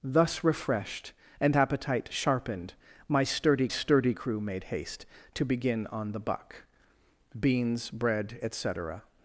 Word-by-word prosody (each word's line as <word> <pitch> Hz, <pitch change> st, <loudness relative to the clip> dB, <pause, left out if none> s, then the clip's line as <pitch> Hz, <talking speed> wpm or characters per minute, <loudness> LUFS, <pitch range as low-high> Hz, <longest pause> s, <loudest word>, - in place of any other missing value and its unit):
Thus 160 Hz, +7 st, +3 dB
refreshed, 135 Hz, -9 st, 0 dB, 0.3 s
and 145 Hz, +1 st, +4 dB
appetite 135 Hz, -3 st, +2 dB
sharpened, 115 Hz, -10 st, -1 dB, 0.3 s
my 140 Hz, -2 st, +4 dB
sturdy 135 Hz, -1 st, +3 dB
sturdy 130 Hz, 0 st, +4 dB
crew 115 Hz, -2 st, -4 dB
made 95 Hz, -3 st, -5 dB
haste -, -, -7 dB, 0.3 s
to -, -, 0 dB
begin 125 Hz, -5 st, 0 dB
on 110 Hz, -2 st, -5 dB
the 110 Hz, -, -6 dB
buck, -, -, -6 dB, 0.8 s
beans, 120 Hz, -3 st, +1 dB
bread, 110 Hz, -1 st, -1 dB
et 115 Hz, 0 st, -4 dB
cetera. -, -, -4 dB
125 Hz, 130 wpm, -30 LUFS, 110-135 Hz, 0.8 s, and